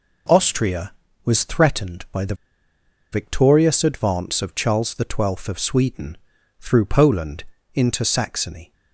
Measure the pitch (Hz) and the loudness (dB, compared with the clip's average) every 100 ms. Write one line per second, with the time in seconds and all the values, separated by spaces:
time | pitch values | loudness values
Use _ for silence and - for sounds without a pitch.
0 | _ _ - 185 - - 104 87 98 _ | _ _ 2 2 2 -2 -2 -4 -10 _
1 | _ _ - 117 - - 156 - 98 87 | _ _ -2 -2 -2 2 2 2 -8 -12
2 | - 95 98 101 _ _ _ _ _ _ | -8 -6 -4 -6 _ _ _ _ _ _
3 | _ 107 - - 135 151 160 - 160 - | _ -6 -4 2 6 6 4 2 -2 0
4 | 104 90 90 - 95 - 120 107 117 - | -2 -2 -4 -6 -6 -4 -2 0 -2 -6
5 | 120 - 101 92 - 92 - 131 131 - | -4 -2 -2 -4 -8 -6 -2 0 0 -4
6 | 71 82 _ _ _ _ - 123 104 - | -12 -14 _ _ _ _ 2 2 4 4
7 | 151 95 78 73 - _ _ - 123 - | 4 2 -4 -10 -14 _ _ -2 0 0
8 | 117 - 110 - - 82 80 _ _ | -2 -2 -4 -8 -10 -12 -20 _ _